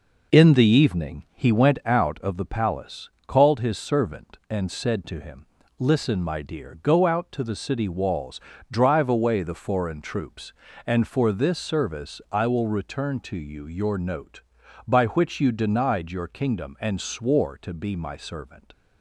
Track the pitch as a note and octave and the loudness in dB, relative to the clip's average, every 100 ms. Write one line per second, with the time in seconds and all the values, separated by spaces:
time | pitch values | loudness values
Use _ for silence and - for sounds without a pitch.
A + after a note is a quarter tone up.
0 | _ _ _ D3 E3 B2+ A2+ A#2+ D3+ F2 | _ _ _ 8 10 8 8 8 6 2
1 | C#2+ C#2+ - _ B2 A2 C3+ C3+ A2+ A#2+ | -4 -8 -16 _ 2 6 4 2 0 2
2 | D2+ - G2 F2 F2+ A2 A2+ C#2+ - - | 0 -2 -6 -4 -6 -2 -2 -4 -10 -18
3 | - _ - C3 D3 C3 A#2 G#2 - D3 | -20 _ -2 4 4 4 -2 -4 -4 -2
4 | G2+ D2+ - - _ G#2+ F#2+ - B2+ A2 | -2 -6 -18 -20 _ -4 -4 -4 -4 -4
5 | - D#2+ D2+ C#2+ - _ _ _ B2+ D#3 | -6 -12 -12 -18 -20 _ _ _ 0 0
6 | - G2 E2+ D#3 D2 D#2 C2 - C#3+ E3+ | 0 -2 -2 -4 -8 -12 -12 -6 0 2
7 | F3+ E3+ F3 - A#2 G2+ - B2+ G#2 F2 | 2 0 -6 -8 -6 -6 -4 -4 -2 -2
8 | F#2+ E2 C2 - - - - A2+ B2+ D#3 | -2 -2 -6 -16 -20 -20 -8 0 2 4
9 | B2+ A#2 A#2 A2 E2 E2 - F#2+ E2+ D2+ | 2 0 2 0 -2 -8 -4 -4 -4 -8
10 | - G#2 D2+ - - _ - - - A#2 | -8 -8 -8 -14 -20 _ -20 -14 -2 0
11 | G#2+ C3 A2+ G2 D3+ F3 - D#3 A2 D#2 | 0 0 0 2 -2 -2 -4 -2 -2 -6
12 | D2 - - G#2 A#2+ B2 A2+ G#2 - - | -12 -16 -6 -2 0 0 -2 -4 -4 -6
13 | C#3+ C3 - F#2 D2 D2 D2 E2+ G#2 G2 | -6 -6 -8 -10 -10 -12 -10 -4 -4 -2
14 | F2+ D#2+ - - _ _ - - - B2+ | -4 -6 -10 -20 _ _ -20 -18 2 2
15 | A#2 - E3+ - C3+ A2 A2 G#2+ C3 G2+ | 4 0 -2 0 0 2 0 0 0 -2
16 | E2 F2+ F2 - C#3 G#2 C#2+ C#2 G#2+ F#2+ | -4 -8 -8 -4 -4 -2 -6 -6 -4 -4
17 | - - A#2 C#3+ D2+ C#2 - E2+ G2+ F#2 | -6 -6 0 2 0 -6 -12 -8 -6 -6
18 | D#2 D2 - D#2+ C#2+ - _ - _ _ | -8 -10 -12 -12 -12 -20 _ -20 _ _